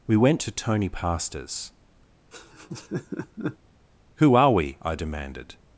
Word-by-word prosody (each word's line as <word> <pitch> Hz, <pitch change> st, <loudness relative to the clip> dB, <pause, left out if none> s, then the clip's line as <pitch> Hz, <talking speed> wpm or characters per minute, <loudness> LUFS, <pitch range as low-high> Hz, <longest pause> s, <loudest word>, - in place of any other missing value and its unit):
We 110 Hz, -, +4 dB
went 130 Hz, +8 st, +5 dB
to -, -, -4 dB
Tony 105 Hz, -4 st, -1 dB
Pastor's." 85 Hz, -2 st, -5 dB, 2.4 s
"Who 150 Hz, -5 st, +7 dB
are 130 Hz, +3 st, +8 dB
'we'?" 70 Hz, -, 0 dB
I 80 Hz, 0 st, -3 dB
demanded. 75 Hz, -5 st, -9 dB
90 Hz, 105 wpm, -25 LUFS, 80-125 Hz, 2.4 s, are